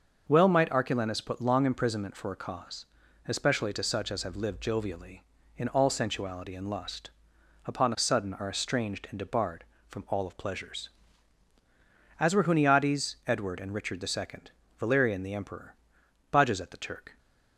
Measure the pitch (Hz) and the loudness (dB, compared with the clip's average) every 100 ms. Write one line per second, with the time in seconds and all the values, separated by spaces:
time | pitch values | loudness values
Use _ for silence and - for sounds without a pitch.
0 | _ _ - 151 190 170 165 131 127 123 | _ _ 4 6 8 6 4 2 2 0
1 | 110 107 - 117 123 127 135 123 120 107 | 0 -4 -6 -2 2 4 4 2 0 0
2 | 98 - 101 92 - 87 - - - _ | -6 -6 -8 -6 -8 -10 -12 -16 -18 _
3 | _ _ - 120 147 135 107 101 - 113 | _ _ -6 0 0 0 -2 -4 -4 -4
4 | 101 98 98 92 107 92 117 110 104 85 | -4 -6 -6 -4 -4 -2 -2 -2 -2 -8
5 | 90 95 _ _ _ - 120 135 135 - | -14 -20 _ _ _ -8 -2 2 2 2
6 | 113 - 98 90 90 92 98 101 90 - | -2 -2 -6 -8 -10 -8 -6 -6 -8 -12
7 | - _ _ _ _ _ - - 127 113 | -16 _ _ _ _ _ -12 0 0 2
8 | - 127 98 95 98 95 - 127 107 98 | 2 0 0 -6 -6 -6 -2 -2 -2 -6
9 | - 101 98 120 98 82 - _ _ 104 | -10 -10 -4 -2 -2 -6 -20 _ _ -14
10 | - 98 92 - 104 92 - - - _ | -4 -4 -4 -6 -6 -6 -10 -12 -14 _
11 | _ _ _ _ _ _ _ _ _ _ | _ _ _ _ _ _ _ _ _ _
12 | _ - 160 202 170 160 143 139 143 143 | _ -2 2 4 4 6 8 6 6 0
13 | - - - 113 98 90 98 104 - 92 | -4 -6 -2 -2 -2 -6 -6 -6 -6 -6
14 | 95 - 98 - - _ _ _ 113 135 | -4 -4 -6 -12 -20 _ _ _ 0 4
15 | 123 95 95 101 95 90 - _ _ _ | 2 0 -4 -6 -8 -14 -16 _ _ _
16 | _ _ _ 147 127 98 87 - - - | _ _ _ 4 4 0 -6 -12 -12 -12
17 | - _ _ _ _ | -16 _ _ _ _